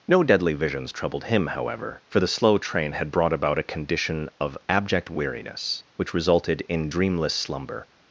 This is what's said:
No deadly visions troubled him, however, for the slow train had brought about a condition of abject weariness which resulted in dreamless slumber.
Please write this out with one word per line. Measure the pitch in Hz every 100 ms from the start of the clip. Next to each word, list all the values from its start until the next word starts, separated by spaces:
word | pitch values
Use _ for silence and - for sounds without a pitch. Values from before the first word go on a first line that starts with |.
| -
No | 180
deadly | 147 98 87
visions | 73 78 69 64
troubled | - 78 71
him, | - 110 76
however, | 64 62 58 110 - _
for | 123
the | 90
slow | - 113 101
train | - 90 76
had | 71 76
brought | 87 82
about | 80 76 73
a |
condition | - 80 73 85 - 80 78 _
of | 73 69 -
abject | 95 101 92 -
weariness | 78 71 58 104 - - - _ -
which | 92
resulted | 90 82 85 - 78 -
in | 82 78
dreamless | 82 95 87 76
slumber. | - - 135 127 - - _ _